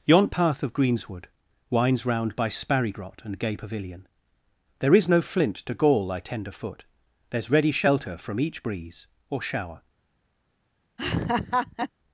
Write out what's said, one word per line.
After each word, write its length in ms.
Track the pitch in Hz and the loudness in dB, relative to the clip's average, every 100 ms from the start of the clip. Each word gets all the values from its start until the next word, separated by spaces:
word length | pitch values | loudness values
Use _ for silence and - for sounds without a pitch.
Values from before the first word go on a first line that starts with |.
| - | 8
Yon 200 | 165 196 | 6 6
path 360 | - 170 139 | 0 0 0
of 100 | 131 | -4
greensward 540 | - 131 117 - 90 - _ _ _ _ | 0 2 2 -2 -14 -16 _ _ _ _
Winds 380 | 117 127 127 123 | 2 4 2 0
round 280 | 117 113 | 0 -2
by 140 | - 113 | -2 -2
sparry 420 | - - 135 117 | -2 0 0 0
grot 300 | 104 92 - | -6 -14 -14
and 140 | 107 95 | -12 -6
gay 180 | 113 | -4
pavilion; 540 | 104 104 110 95 92 98 _ _ _ _ _ _ _ | -6 -8 -8 -8 -12 -18 _ _ _ _ _ _ _
There 160 | 135 | 6
is 140 | 208 165 | 6 6
no 120 | 170 | 2
flint 340 | - 185 135 - - | 2 0 0 0 -8
to 80 | |
gall 340 | 113 151 123 95 | 2 4 4 0
thy 120 | 92 | -6
tender 320 | - 117 98 | -6 -8 -8
foot, 320 | - 107 - _ _ _ _ _ | -10 -12 -12 _ _ _ _ _
There's 180 | 120 101 | -8 0
ready 220 | 147 151 | 2 2
shelter 440 | 139 143 139 - 85 | 0 0 0 -2 -10
from 240 | - 104 | -6 -4
each 240 | 160 - | -4 -6
breeze, 460 | 117 98 85 - - _ _ | -8 -8 -10 -16 -20 _ _
or 120 | 135 | -6
shower. 420 | - 123 87 82 _ _ _ _ _ _ _ _ _ _ _ - - - - 233 - 254 226 - 262 _ _ | -4 -6 -8 -14 _ _ _ _ _ _ _ _ _ _ _ -8 -4 -2 -2 -4 0 -2 -2 -8 -8 _ _